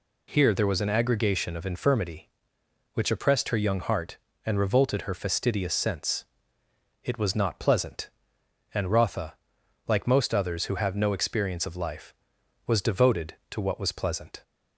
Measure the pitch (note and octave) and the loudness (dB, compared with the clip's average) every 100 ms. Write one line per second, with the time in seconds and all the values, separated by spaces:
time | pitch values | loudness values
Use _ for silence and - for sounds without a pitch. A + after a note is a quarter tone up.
0 | _ _ - D3 C3+ G2+ G2+ F#2+ G#2 A2 | _ _ -4 4 4 4 2 2 2 0
1 | A#2+ A2+ G#2+ F#2+ - E2+ F#2 F2 C#3 B2+ | 2 2 2 0 -2 -4 -4 0 2 2
2 | F2 D#2+ _ _ _ _ _ _ _ - | -2 -8 _ _ _ _ _ _ _ -4
3 | G#2+ G#2+ - C#3 - A2 G#2 G2 - G2+ | -2 0 2 2 0 0 0 -2 -2 -2
4 | E2+ - _ _ - G#2 G2 B2 C3+ G2+ | -4 -14 _ _ -2 0 2 4 2 0
5 | - F#2 G2 - B2 G#2 F2 - A2+ E2+ | -4 -4 -4 0 0 0 -2 -2 -2 -2
6 | - - - _ _ _ _ _ _ _ | -6 -6 -10 _ _ _ _ _ _ _
7 | - A2+ G2+ G#2+ F#2+ - - A2 D#2 - | -8 -2 -2 2 0 0 2 2 0 -10
8 | - _ _ _ _ _ _ G#2+ F#2 A2+ | -14 _ _ _ _ _ _ -4 2 2
9 | A#2 - D#2 - _ _ _ _ - G#2+ | 2 0 -8 -12 _ _ _ _ -2 0
10 | - C3 - G#2+ F2+ E2+ - F#2 G2+ G2 | 4 2 4 0 0 -4 -4 -2 -2 0
11 | G#2 G2+ - A2 G2 F2 - F2 E2+ C#2+ | 0 0 -2 -2 -2 -4 -6 -4 -6 -6
12 | - _ _ _ _ _ - A2 - F#2+ | -16 _ _ _ _ _ -2 0 0 4
13 | B2+ F#2+ D#2+ - _ - F#2+ - F#2+ - | 4 4 -6 -12 _ -4 -4 -2 -6 -4
14 | F2+ D#2+ D#2+ - _ _ _ | -4 -4 -10 -20 _ _ _